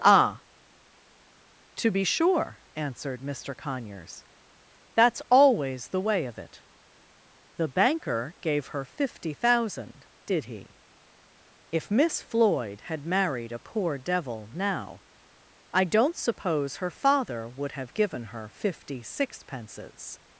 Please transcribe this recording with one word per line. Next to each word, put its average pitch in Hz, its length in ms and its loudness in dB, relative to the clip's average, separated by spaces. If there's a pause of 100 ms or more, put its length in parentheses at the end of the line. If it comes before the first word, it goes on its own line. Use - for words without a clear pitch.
"Ah! 139 420 6 (1300)
to 226 140 2
be 190 140 0
sure," 320 600 0 (120)
answered 131 460 -6
Mister 139 340 -6
Conyers; 107 680 -10 (720)
"that's 233 360 4
always 196 600 4
the 185 100 0
way 196 240 0
of 120 120 -6
it. - 280 -14 (920)
The 160 140 -2
banker 170 720 0
gave 147 280 -2
her 139 160 -6
fifty - 480 -4
thousand, 233 760 -2 (180)
did 165 200 0
he? 107 360 -14 (880)
If 165 220 -2
Miss 294 280 2
Floyd 143 600 0
had 156 260 -8
married 151 460 -2
a 120 120 -10
poor 170 340 -2
devil, 127 540 -4
now, 156 500 -6 (680)
I 185 120 4
don't 220 320 2
suppose 156 600 -2
her 180 120 -4
father 180 580 0
would 135 240 -6
have 131 220 -8
given 123 400 -2
her 110 140 -8
fifty 147 520 -6
sixpences." - 1160 -10 (200)